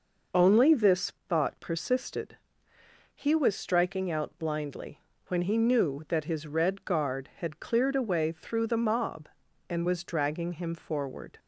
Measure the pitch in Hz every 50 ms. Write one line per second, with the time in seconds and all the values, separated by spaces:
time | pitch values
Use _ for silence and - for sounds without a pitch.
0 | _ _ _ _ _ _ - 185 175 190 208 226 262 311 320 233 220 196 180 180
1 | - - _ _ _ _ 180 160 143 - - _ - - 165 165 - - 247 -
2 | - - - 120 - _ - _ _ _ _ _ _ _ _ _ - - - _
3 | _ _ _ _ - 285 311 320 302 226 196 - - - 185 175 180 185 - 190
4 | 190 180 160 156 151 - _ _ 160 160 151 151 151 143 - - - - - _
5 | _ _ _ _ _ - 180 175 175 175 214 226 226 233 254 240 185 147 135 147
6 | 156 _ 170 160 147 151 165 151 147 151 143 160 165 185 196 - _ - 185 156
7 | 147 135 131 135 135 - _ - - 165 156 _ - - 233 233 254 277 262 277
8 | 247 208 185 165 156 160 170 _ - - - 226 226 220 233 226 233 220 220 247
9 | 220 151 - - 147 - _ _ _ _ _ _ _ _ 175 170 170 180 180 170
10 | - - - 156 143 147 156 165 170 175 170 147 175 165 170 - - - 165 147
11 | 143 135 143 143 - - - - _